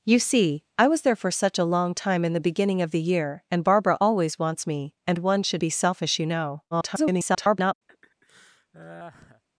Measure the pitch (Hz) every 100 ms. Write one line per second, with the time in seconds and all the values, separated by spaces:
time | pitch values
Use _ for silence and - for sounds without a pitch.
0 | - 233 - 254 175 147 _ - 254 320
1 | 269 220 190 - 196 - 170 175 175 180
2 | 202 180 170 170 170 165 202 185 170 165
3 | 165 180 147 143 _ 175 170 202 190 165
4 | 208 214 160 - 160 160 - 147 143 _
5 | - 175 185 196 190 170 160 - 180 185
6 | 160 - 160 165 151 143 _ 165 - -
7 | 302 185 - 185 202 196 185 - _ _
8 | _ _ _ - - _ _ 165 165 170
9 | 170 - - _ _